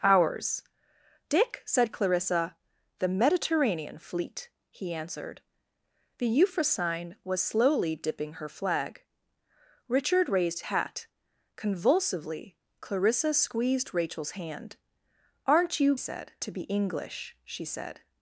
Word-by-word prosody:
"Ours, 190 -5 +5 0.7
Dick?" 440 +11 +2
said 240 -3 +3
Clarissa. 180 -3 +1 0.4
"The 185 - +2
Mediterranean 235 - +2
Fleet," 175 - -6 0.2
he 180 -3 -6
answered. 160 +1 -7 0.8
The 245 - +1
Euphrosyne 225 - +2
was 185 -1 0
slowly 225 - +3
dipping 155 -1 -4
her 160 -2 -8
flag. 195 - -3 0.8
Richard 315 +9 +3
raised 175 -3 +1
hat. - - -2 0.5
Convulsively 185 - 0 0.2
Clarissa 225 +10 +2
squeezed 255 -3 +2
Rachel's 165 -3 -2
hand. 165 -5 -9 0.7
"Aren't 335 +4 +4
you 280 0 +5
said - - -7
to - - -5
be - - -6
English!" 200 -3 -3
she - - -8
said. - - -7
195 Hz, 105 wpm, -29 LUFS, 170-275 Hz, 0.8 s, Ours